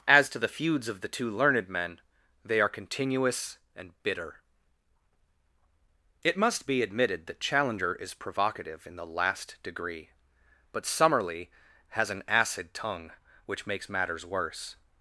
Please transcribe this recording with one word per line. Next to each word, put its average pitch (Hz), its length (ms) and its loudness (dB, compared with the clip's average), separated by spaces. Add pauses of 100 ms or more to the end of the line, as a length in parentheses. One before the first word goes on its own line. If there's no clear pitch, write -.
As 139 220 10
to 127 100 -8
the 120 80 2
feuds 151 400 0
of 101 140 -6
the 104 60 -6
two 120 220 -4
learned 113 400 4
men, 87 320 -4 (420)
they 110 160 2
are 104 100 6
continuous 131 880 -2 (160)
and 90 160 -16 (120)
bitter. 90 380 -4 (1800)
It 170 140 2
must 220 300 0
be 131 140 2
admitted 101 460 0
that - 120 -12
Challenger 110 560 0
is - 180 -12
provocative 90 760 -4
in 87 80 -16
the 85 100 -10
last 87 560 -2
degree, 85 480 -8 (640)
but - 120 -6
Summerlee 98 640 2 (400)
has 107 220 0
an 98 160 -6
acid - 460 2
tongue, 85 400 -6 (320)
which - 220 -6
makes 101 220 -6
matters 87 360 -2
worse. 87 520 -4 (240)